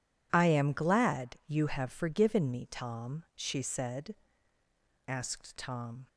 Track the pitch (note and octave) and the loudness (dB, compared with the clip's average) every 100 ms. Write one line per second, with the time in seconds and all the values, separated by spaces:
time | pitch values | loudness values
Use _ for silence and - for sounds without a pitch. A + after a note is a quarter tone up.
0 | _ _ _ E3+ F3 D3 C#3+ C#3 D#3+ G#3+ | _ _ _ 4 6 6 4 2 2 4
1 | A#3 C3+ B2+ - - D3+ D3+ C#3 C3 - | 4 0 -6 -14 -4 0 0 0 -4 -2
2 | E3+ D3+ A3 G#3+ C#3 B2 - - B2 A#2 | -2 4 4 4 0 -2 -8 -8 -6 -6
3 | A#2+ D3+ - - - C#3+ B2+ - B2 B2+ | -8 -10 -12 -10 -4 -4 -4 -4 -4 -6
4 | D3+ G#3 _ _ _ _ _ _ _ _ | -10 -16 _ _ _ _ _ _ _ _
5 | - C3 A#2+ - - - - B2 A#2+ A#2 | -6 -6 -4 -8 -12 -12 -8 -6 -8 -10
6 | B2+ | -16